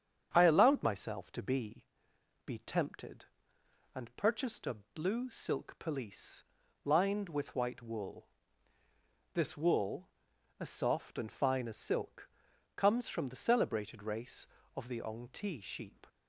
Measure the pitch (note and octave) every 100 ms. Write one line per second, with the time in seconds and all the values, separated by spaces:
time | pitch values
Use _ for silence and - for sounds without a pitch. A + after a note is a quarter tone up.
0 | _ _ _ - F3 D#3 B3 C#4+ A#2 G2+
1 | - G#2 - - G2+ C3 G#2+ A#2 _ _
2 | _ _ _ _ - A#2 - F3 C#3+ -
3 | - - - _ _ _ _ _ _ C3
4 | A#2+ - G#3 A3+ B3 - C#3+ G#2+ - -
5 | E3+ A#3 B3 - - C#3 - - F3 C#3
6 | G#2+ - - - _ _ _ _ C#3+ D#3
7 | G3 G#3 F#3+ D3 C#3 - B2 - A#2 A2+
8 | F#2+ E2+ _ _ _ _ _ _ _ _
9 | _ _ _ - - - E3 C3 G2+ C#3+
10 | F#3 _ _ _ _ _ D#3+ - B2 D3+
11 | - - A2 - C3+ C3 A#2+ A2 - D#3
12 | - - - _ _ _ _ - G3+ A#3
13 | - - - - - B3 C#3 A2 G#2 G#2
14 | G#2 A2 A#2+ - - - _ - A#2+ A#2
15 | A2 A2+ B2 - G#3 C3+ - - G#2 _
16 | - _